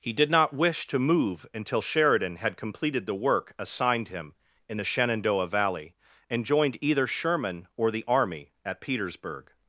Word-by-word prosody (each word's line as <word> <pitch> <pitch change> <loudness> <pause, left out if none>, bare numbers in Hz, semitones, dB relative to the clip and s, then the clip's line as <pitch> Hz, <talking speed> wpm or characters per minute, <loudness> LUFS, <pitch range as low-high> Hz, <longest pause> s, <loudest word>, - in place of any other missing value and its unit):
He 115 - -4
did 150 +6 +4
not 160 -3 +5
wish 165 +3 +1
to 135 - 0
move 130 - +1
until 110 -2 -2
Sheridan 145 - +3
had - - -3
completed 125 +4 -3
the - - -3
work 95 - 0
assigned 120 -3 0
him 85 -5 -10 0.3
in 110 - -6
the 100 - -4
Shenandoah 110 -6 +1
valley 95 -5 -1 0.4
and 115 -1 -2
joined 145 -4 +2
either 145 -3 +2
Sherman 100 - -2
or 115 -1 +1
the 110 0 -5
army 75 -11 0
at - - -6
Petersburg. 105 -10 -6
115 Hz, 165 wpm, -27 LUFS, 95-145 Hz, 0.4 s, not